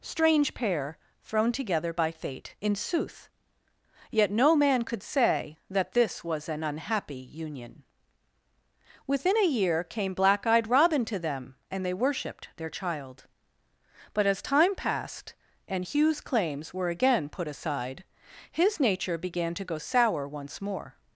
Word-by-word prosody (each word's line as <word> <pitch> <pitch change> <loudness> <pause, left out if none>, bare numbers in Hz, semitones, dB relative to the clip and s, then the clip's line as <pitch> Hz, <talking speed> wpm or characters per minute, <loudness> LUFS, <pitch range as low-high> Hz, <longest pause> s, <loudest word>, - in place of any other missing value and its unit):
Strange 315 -3 +3
pair, 160 - -2 0.2
thrown 220 +2 +1
together 175 - -1
by 165 -1 +1
Fate, 160 -5 -9
in 210 0 +1
sooth; 320 - -3 0.8
yet 210 -3 +3
no 270 +10 +6
man 280 -4 +4
could 230 -3 -5
say 230 - +1
that 190 -1 0
this 240 -7 +2
was 160 -2 -4
an 155 0 -3
unhappy 155 - -3
union. 140 -2 -10 1.2
Within 280 - +2
a 415 -4 +5
year 185 - +2
came 190 +1 -4
black 195 +3 +4
eyed 225 0 +5
Robin 280 +1 +5
to 210 -3 -3
them, 135 -6 -5
and 190 -1 -4
they 180 - 0
worshipped 260 +8 -2
their 160 -1 -6
child. 150 -8 -6 0.9
But 210 -1 +3
as 195 0 +2
time 320 +7 +4
passed, - - -4 0.3
and 185 -2 -3
Hugh's 300 - +2
claims 165 - -2
were 185 -1 -1
again 175 - +2
put 175 0 -5
aside, 145 0 -5 0.5
his 380 +3 +2
nature 190 - +1
began 170 -1 -3
to 195 +2 -6
go 165 -3 -4
sour 220 - +2
once 145 -1 -9
more. 200 -1 -6
190 Hz, 150 wpm, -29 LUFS, 160-245 Hz, 1.2 s, no